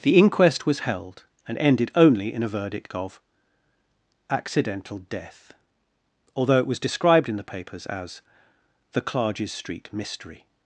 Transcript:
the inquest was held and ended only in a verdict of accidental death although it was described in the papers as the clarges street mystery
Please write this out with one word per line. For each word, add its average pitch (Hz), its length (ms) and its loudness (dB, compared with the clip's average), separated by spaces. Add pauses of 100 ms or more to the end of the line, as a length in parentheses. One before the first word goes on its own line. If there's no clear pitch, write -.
the 160 160 4
inquest 180 480 4
was 147 140 0
held 92 460 -8 (220)
and - 100 -8
ended 123 380 2
only 117 380 6
in - 100 -4
a 117 40 -4
verdict 101 480 -8
of 95 240 -10 (1080)
accidental 104 720 -4
death 92 540 -14 (800)
although 131 240 2
it 127 80 -2
was 127 120 -4
described 165 500 2
in 110 60 -4
the 101 80 -8
papers 92 420 -14
as 92 360 -12 (720)
the 135 80 -2
clarges 107 500 -4
street - 400 -14
mystery 101 540 -14 (200)